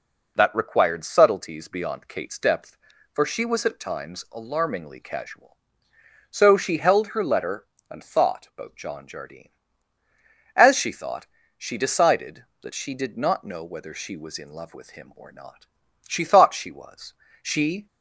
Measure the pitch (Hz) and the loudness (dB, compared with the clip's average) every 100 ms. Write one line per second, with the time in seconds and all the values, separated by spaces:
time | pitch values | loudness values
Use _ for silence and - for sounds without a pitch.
0 | _ _ _ - 104 113 - 117 90 85 | _ _ _ 2 2 2 0 2 2 0
1 | - - 151 98 - 78 - 92 82 67 | -2 6 6 6 -6 -14 -10 -8 -6 -8
2 | - - 69 - 120 85 - _ _ _ | -10 -12 -12 -2 0 0 -4 _ _ _
3 | _ - 147 - 233 233 - - 98 78 | _ -4 -4 -4 -4 -2 -2 -6 -8 -8
4 | 76 92 - 117 113 151 165 98 78 64 | -8 -14 -14 -16 -8 -4 -4 -6 -10 -18
5 | - 69 62 - _ _ _ _ _ _ | -10 -10 -10 -18 _ _ _ _ _ _
6 | _ _ _ - 208 202 - 156 160 202 | _ _ _ 4 6 6 2 0 4 2
7 | 214 220 175 104 85 101 _ _ _ 82 | 0 -6 0 0 -2 -8 _ _ _ -20
8 | - - 120 - - - 53 - 85 73 | -4 2 2 0 -14 -18 -18 -12 -12 -12
9 | 69 76 67 65 _ _ _ _ _ _ | -14 -16 -14 -18 _ _ _ _ _ _
10 | _ _ _ _ _ - 247 269 - - | _ _ _ _ _ 8 8 8 -4 -8
11 | 65 62 - _ _ _ - 117 131 - | -10 -10 -14 _ _ _ -10 -6 -4 2
12 | 170 127 64 - _ _ - - - 131 | 4 4 -2 -18 _ _ -14 -12 -10 -8
13 | 131 107 147 185 - 85 85 82 80 73 | -8 -4 -2 -4 -6 -12 -10 -12 -12 -14
14 | - 87 78 76 73 78 82 65 - - | -12 -12 -12 -14 -14 -14 -16 -16 -20 -20
15 | 65 - 62 67 67 - _ _ _ _ | -20 -20 -20 -20 -20 -20 _ _ _ _
16 | - - 165 196 165 - 90 69 67 - | -10 -8 6 8 8 4 -12 -14 -20 -20
17 | - _ _ _ - 151 151 190 208 _ | -20 _ _ _ -6 -2 -2 -4 -14 _